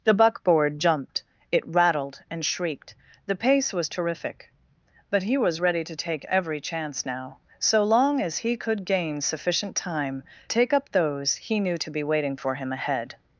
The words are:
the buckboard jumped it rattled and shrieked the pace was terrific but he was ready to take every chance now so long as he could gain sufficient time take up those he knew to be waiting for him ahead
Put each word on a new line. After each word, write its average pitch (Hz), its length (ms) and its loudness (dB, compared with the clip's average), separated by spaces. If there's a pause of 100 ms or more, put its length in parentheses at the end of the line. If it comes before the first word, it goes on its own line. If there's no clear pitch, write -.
the 214 120 6
buckboard 165 640 4
jumped 156 420 0 (300)
it 170 160 2
rattled 160 600 2
and 165 160 -6
shrieked - 520 -6 (320)
the 196 80 0
pace 262 360 2
was 170 160 -2
terrific - 640 -6 (600)
but 202 100 2
he 226 160 0
was 175 240 2
ready 170 240 2
to 165 100 -8
take 156 360 -6
every 165 320 -2
chance 156 420 -6
now 131 360 -8 (200)
so 214 240 2
long 254 380 4
as 170 160 -4
he 233 180 -2
could 220 300 -4
gain 165 340 -2
sufficient 175 560 -4
time 139 480 -4 (240)
take 233 280 2
up 277 160 -2
those 143 460 0
he 220 220 -2
knew 180 200 0
to - 100 -6
be 151 140 -4
waiting 147 340 0
for 131 200 -2
him 131 160 -4
ahead 131 420 -4 (240)